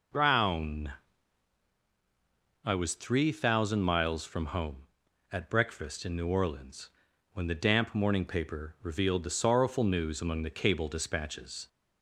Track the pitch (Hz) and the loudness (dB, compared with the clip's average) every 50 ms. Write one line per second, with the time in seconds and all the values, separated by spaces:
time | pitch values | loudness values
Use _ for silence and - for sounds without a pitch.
0 | _ _ - 139 147 147 135 120 107 98 85 80 78 78 76 76 76 73 69 - | _ _ 0 2 4 6 6 6 4 4 2 0 -2 -2 -4 -4 -6 -8 -10 -12
1 | _ _ _ _ _ _ _ _ _ _ _ _ _ _ _ _ _ _ _ _ | _ _ _ _ _ _ _ _ _ _ _ _ _ _ _ _ _ _ _ _
2 | _ _ _ _ _ _ _ _ _ _ _ _ - 110 98 90 87 85 - _ | _ _ _ _ _ _ _ _ _ _ _ _ 0 0 2 2 0 -2 -4 _
3 | - - 120 135 151 156 143 - - 120 113 110 110 101 110 104 95 90 87 85 | -4 0 2 2 2 2 0 0 2 2 4 4 2 2 2 2 2 4 4 4
4 | 82 82 82 80 - - - 87 82 80 - 87 80 76 69 67 71 _ _ _ | 2 2 -2 -4 -6 -6 -4 -4 -4 -2 -2 -4 -4 -4 -8 -12 -18 _ _ _
5 | _ _ _ _ _ _ - 92 85 - - 113 113 - - - 80 73 - - | _ _ _ _ _ _ -8 -8 -6 0 0 0 0 0 -4 -12 -12 -10 -10 -8
6 | - 92 87 85 85 85 92 95 95 82 71 71 65 - - - - - _ _ | -6 -6 -4 -2 -2 0 2 2 0 0 -2 -8 -14 -16 -16 -18 -18 -20 _ _
7 | _ _ _ _ _ _ _ 90 85 82 85 80 - 107 107 113 113 - - 107 | _ _ _ _ _ _ _ -4 -4 -4 -2 0 2 4 4 4 2 0 0 0
8 | 101 104 101 95 87 - - 87 80 - 80 76 76 78 - _ - 87 78 - | 2 2 2 2 0 0 -2 -4 -2 -2 -6 -8 -8 -12 -14 _ -8 -6 -2 0
9 | 98 95 90 90 80 76 - - - 113 117 123 131 123 - 135 117 101 92 87 | 0 2 2 0 -2 -4 -4 2 2 4 4 4 2 2 0 0 2 2 2 0
10 | 82 78 78 - 87 85 80 80 80 78 - - - 107 90 78 80 73 - 80 | 0 -2 -4 -4 -4 -2 -2 -2 -4 -6 -6 0 2 2 2 2 -2 -4 -4 -6
11 | - - - 80 76 73 - 65 - - - - - _ _ _ _ _ _ _ | -6 -4 -4 -6 -4 -6 -10 -14 -14 -14 -14 -16 -16 _ _ _ _ _ _ _